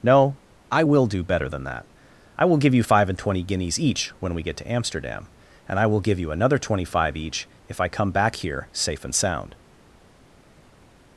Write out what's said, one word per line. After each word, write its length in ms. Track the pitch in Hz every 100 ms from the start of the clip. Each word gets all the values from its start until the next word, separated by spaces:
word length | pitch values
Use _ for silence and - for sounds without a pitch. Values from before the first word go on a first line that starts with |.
"No; 340 | 117 139 139 139 _ - _
I 120 | 143
will 240 | 160 147 120
do 180 | 98
better 260 | 85 87 67
than 140 | 69
that. 220 | 65 60 - - - - - -
I 80 |
will 120 | 180 156
give 180 | 139
you 80 | 127
five 280 | 110 104 95
and 100 | 90
twenty 240 | - 95
guineas 380 | 90 92 90 -
each 300 | 147 - - -
when 140 | 92
we 80 | 85
get 140 | 80 80
to 120 | -
Amsterdam, 580 | 120 113 78 62 50 - - - - -
and 120 | 95
I 60 | 110
will 140 | 107
give 200 | 98 92
you 120 | 80
another 260 | 78 123 143
twenty 260 | - 101
five 320 | 87 87 80 76
each 320 | 78 - - - -
if 120 | -
I 80 | 90
come 240 | - 101
back 240 | 95 110 -
here 320 | 82 67 -
safe 320 | - - 73
and 100 | 67
sound." 420 | - 98 76 50 - - _ - _ _ - - _ _ - - _ - - -